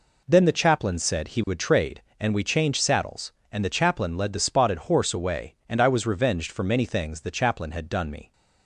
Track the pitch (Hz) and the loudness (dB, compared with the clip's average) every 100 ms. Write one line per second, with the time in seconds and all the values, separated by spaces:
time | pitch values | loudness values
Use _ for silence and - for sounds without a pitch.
0 | _ _ - 175 175 - 165 156 107 87 | _ _ 4 6 6 4 2 2 0 -2
1 | - 82 76 - 101 90 - 143 76 - | -2 -2 -2 -2 -2 -4 2 2 2 -8
2 | _ _ 107 104 98 156 156 131 - 120 | _ _ -2 0 0 0 0 0 0 0
3 | - - - _ _ 107 95 - 170 - | -2 -10 -16 _ _ -4 -2 2 0 0
4 | 92 85 104 95 - 139 117 85 - 160 | -4 -2 -4 -2 0 2 2 0 0 0
5 | - 92 90 78 57 _ _ 120 127 127 | 0 -2 -2 -4 -8 _ _ 2 4 4
6 | 113 92 127 87 80 - 95 123 120 101 | 0 0 0 0 -4 -4 -2 0 0 -2
7 | 78 78 - - 120 - 80 82 78 98 | -4 -8 -8 -2 -2 -2 -8 -8 -4 -4
8 | 80 73 - _ _ _ | -4 -8 -16 _ _ _